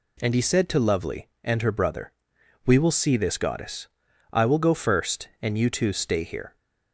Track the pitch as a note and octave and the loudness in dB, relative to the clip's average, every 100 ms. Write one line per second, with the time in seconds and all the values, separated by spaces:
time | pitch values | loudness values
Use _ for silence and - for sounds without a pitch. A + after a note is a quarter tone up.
0 | _ _ A#2+ B2 A#2 F3+ F3+ D3+ A2 G2 | _ _ -2 0 2 0 2 2 2 2
1 | D#2+ - - _ - A#2 A2+ G#2 F2 - | -2 -8 -12 _ -4 -2 0 0 -2 -2
2 | - _ _ _ _ _ - B2+ E3 - | -14 _ _ _ _ _ 4 4 4 0
3 | D3+ A#2+ F2+ - D2 A#1 - - - _ | 0 2 0 -2 -4 -4 -10 -14 -16 _
4 | _ _ _ - A2+ D#3 E3 D#3+ - F2+ | _ _ _ 0 2 4 2 2 2 0
5 | - - - _ A#2 G#2+ A#2+ - A2+ F#2 | 0 -8 -10 _ -4 0 -2 0 -2 -2
6 | - E2+ E2 G#1+ - _ _ _ _ | -2 -4 -4 -10 -12 _ _ _ _